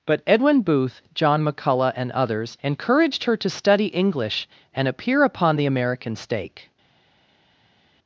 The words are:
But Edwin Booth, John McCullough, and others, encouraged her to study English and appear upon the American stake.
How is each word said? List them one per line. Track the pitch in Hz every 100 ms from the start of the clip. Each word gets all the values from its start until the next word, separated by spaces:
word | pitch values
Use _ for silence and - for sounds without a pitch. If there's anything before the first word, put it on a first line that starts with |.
| -
But | 151
Edwin | - 220 277 285
Booth, | 185 143 131 - _
John | - 156 151
McCullough, | 151 139 147 127 131
and | 123 123
others, | 117 123 110 117 -
encouraged | 143 147 - 269 330 -
her | - 220
to | 190
study | - 202 202 214
English | 170 196 151 107 - - _ _
and | - 135
appear | - - 277
upon | 277 - 170 151
the | 143
American | 131 123 123 120
stake. | 110 - 110 85 - - _ _ _ _ _ _ _ _ _ _ _ _ _